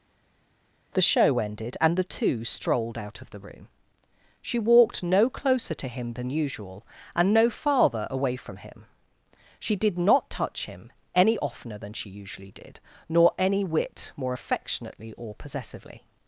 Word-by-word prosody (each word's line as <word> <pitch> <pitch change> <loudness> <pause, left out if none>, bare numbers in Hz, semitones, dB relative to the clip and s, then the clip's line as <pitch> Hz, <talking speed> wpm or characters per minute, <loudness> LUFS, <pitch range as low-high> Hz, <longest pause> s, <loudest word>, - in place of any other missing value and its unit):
The - - +2
show - - +5
ended 110 +3 -5
and 160 +1 +4
the 185 - +1
two 120 -9 -1
strolled 115 0 +1
out 105 -2 -9
of - - -17
the - - -11
room. - - -16 0.7
She 240 - -2
walked 235 -1 +5
no 190 +7 +3
closer 255 - 0
to 135 - -7
him 120 -1 -7
than 125 +1 -6
usual, 115 -9 -5 0.3
and 175 +4 +3
no 225 +2 +5
farther 235 - +1
away 130 -1 -1
from 95 -6 -12
him. - - -17 0.7
She 215 - -1
did 205 -2 0
not 200 +11 +3
touch - - -3
him - - -14 0.2
any 210 +5 +5
oftener 120 -6 -7
than 105 0 -11
she 105 - -6
usually 95 0 -11
did, - - -16 0.3
nor 170 +1 +5
any 195 +2 +1
whit 160 -4 -2
more 130 -2 -3
affectionately 110 -3 -4
or 110 -3 -10
possessively. - - -9
140 Hz, 160 wpm, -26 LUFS, -, 0.7 s, show